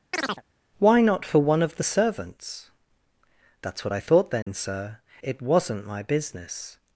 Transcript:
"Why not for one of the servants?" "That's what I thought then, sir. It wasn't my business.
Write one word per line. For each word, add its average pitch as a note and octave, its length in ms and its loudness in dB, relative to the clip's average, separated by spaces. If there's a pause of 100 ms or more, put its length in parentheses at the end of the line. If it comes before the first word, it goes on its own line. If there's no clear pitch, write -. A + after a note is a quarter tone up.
(800)
"Why A3 200 6
not G#3 240 2
for - 140 2
one D3+ 240 4
of D#3+ 140 -2
the - 80 -4
servants?" - 880 -4 (920)
"That's - 240 -10
what G2+ 80 -2
I G2+ 80 -2
thought F3 320 4
then, G#2+ 240 -4
sir. G2+ 460 -8 (220)
It B2+ 200 -8
wasn't A#2+ 460 0
my G#2 160 -8
business. - 760 -6 (180)